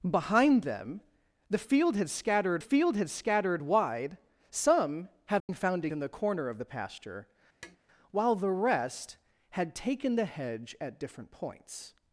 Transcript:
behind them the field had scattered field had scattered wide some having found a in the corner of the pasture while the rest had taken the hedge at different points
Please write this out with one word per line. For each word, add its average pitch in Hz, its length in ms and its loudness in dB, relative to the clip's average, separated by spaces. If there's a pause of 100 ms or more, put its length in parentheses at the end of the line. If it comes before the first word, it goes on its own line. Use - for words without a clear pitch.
behind 220 540 6
them 120 380 -6 (480)
the 202 80 0
field 285 380 4
had 196 140 0
scattered 190 540 0
field 277 380 2
had 196 140 0
scattered 190 540 0
wide 143 560 0 (320)
some 180 580 2 (180)
having 202 280 -2
found 185 320 -2
a 156 40 0
in 151 100 -4
the 139 80 -4
corner 180 400 -2
of 110 100 -8
the 120 60 -6
pasture 101 640 -10 (800)
while 226 240 2
the 190 160 0
rest 185 680 -2 (340)
had 170 240 -4
taken 254 400 -2
the 226 100 2
hedge 120 560 -8
at 135 180 -10
different - 320 -12
points - 600 -12 (200)